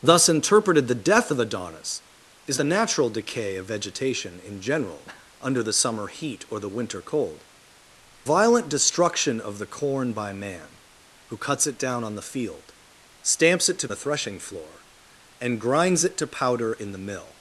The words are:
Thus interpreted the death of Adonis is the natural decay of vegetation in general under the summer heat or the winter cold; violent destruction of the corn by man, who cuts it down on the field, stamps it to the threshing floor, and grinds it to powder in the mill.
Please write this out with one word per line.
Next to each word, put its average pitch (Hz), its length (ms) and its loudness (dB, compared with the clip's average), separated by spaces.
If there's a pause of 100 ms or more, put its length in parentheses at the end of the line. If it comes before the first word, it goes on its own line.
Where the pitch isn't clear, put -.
Thus 165 240 8
interpreted 165 600 4
the 120 80 2
death 190 340 4
of 139 100 0
Adonis 92 600 -6 (460)
is 131 100 -2
the 143 80 0
natural 165 460 2
decay 107 460 -4
of 95 100 -8
vegetation 101 760 -6
in 101 200 -12
general 107 480 -4 (320)
under 131 240 0
the 107 80 -2
summer 110 340 0
heat 123 440 -10
or 110 100 -6
the 101 100 -6
winter 104 320 -6
cold; 104 420 -4 (800)
violent 208 440 4
destruction 143 720 2
of 104 160 -10
the 104 80 -6
corn 135 480 -2
by 104 180 -4
man, 98 460 -10 (480)
who 113 100 -10
cuts 139 320 0
it 131 100 -6
down 123 280 -2
on 104 100 -6
the 98 140 -10
field, 107 420 -8 (500)
stamps 170 460 4
it 185 120 0
to 127 100 -6
the 101 80 -6
threshing 143 420 -4
floor, 82 480 -14 (540)
and 123 200 -2
grinds 151 440 4
it - 120 0
to 143 120 -2
powder 120 440 0
in 104 200 -8
the 95 100 -10
mill. 98 280 -10 (100)